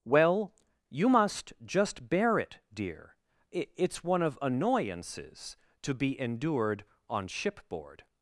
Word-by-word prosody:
"Well, 175 +7 +5 0.4
you 185 - +2
must 220 -6 +4
just 145 - 0
bear 225 +7 +4
it, - - -6
dear; - - -8 0.4
it's 180 - -2
one 180 +1 +2
of 160 -5 0
annoyances 140 - -2 0.2
to 140 - -2
be 135 0 -1
endured 115 -4 -1 0.3
on 95 -3 -3
shipboard." - - -6
155 Hz, 115 wpm, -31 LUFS, 125-195 Hz, 0.4 s, Well